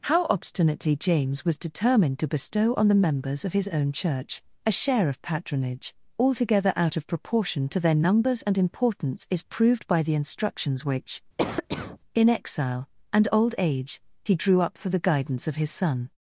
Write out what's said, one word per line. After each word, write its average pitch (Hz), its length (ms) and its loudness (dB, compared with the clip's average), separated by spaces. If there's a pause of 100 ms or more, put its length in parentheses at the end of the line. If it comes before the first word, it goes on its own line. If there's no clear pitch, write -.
How 339 260 0
obstinately 156 640 0
James 139 500 0
was 165 140 0
determined 180 600 0
to 151 80 0
bestow 214 460 0
on 214 140 2
the 202 80 4
members 143 500 0
of 175 80 -4
his 196 140 0
own 147 240 0
Church 143 500 -4 (240)
a 226 60 2
share 226 380 0
of 135 120 -6
patronage 135 760 -6 (220)
altogether 220 580 2
out 165 220 0
of 151 100 -6
proportion 165 600 -2
to 180 120 -2
their 165 160 4
numbers 220 480 2
and 202 120 0
importance 185 760 -2
is 175 120 -2
proved 233 440 2
by 165 160 2
the 156 100 0
instructions 147 720 -2
which, 131 340 -4 (960)
in 226 140 6
exile 131 580 -2 (280)
and 214 180 4
old 220 240 2
age, 139 420 -2 (260)
he 196 100 2
drew 180 260 2
up - 160 -2
for 190 140 -6
the 180 80 0
guidance 139 480 0
of 151 100 -4
his 156 140 -2
son. 127 400 -2 (200)